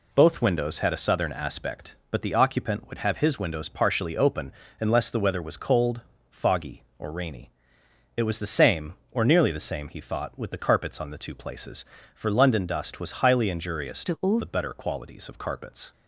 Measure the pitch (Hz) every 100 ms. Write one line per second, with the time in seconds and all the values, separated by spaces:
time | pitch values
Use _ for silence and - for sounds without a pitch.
0 | _ - 165 - 113 82 76 - 95 76
1 | - 87 80 65 73 - 69 - - -
2 | _ 110 101 104 131 - - 104 - -
3 | 104 95 156 - 87 80 78 - 107 -
4 | 85 82 139 - 69 - - _ 107 113
5 | - 117 98 90 80 - - 123 120 120
6 | _ _ _ - 110 92 78 62 _ _
7 | 76 80 87 64 - _ _ _ _ _
8 | _ - 110 110 104 - 143 85 76 -
9 | _ 127 113 170 120 78 - 78 71 76
10 | - 73 73 - 113 92 - 110 80 -
11 | 73 73 - 69 - 64 - 57 - -
12 | - - 110 107 135 110 87 82 - -
13 | 87 - 127 127 107 85 87 80 69 -
14 | - 165 190 226 85 92 73 - - 69
15 | 58 - - 58 - 67 - - - _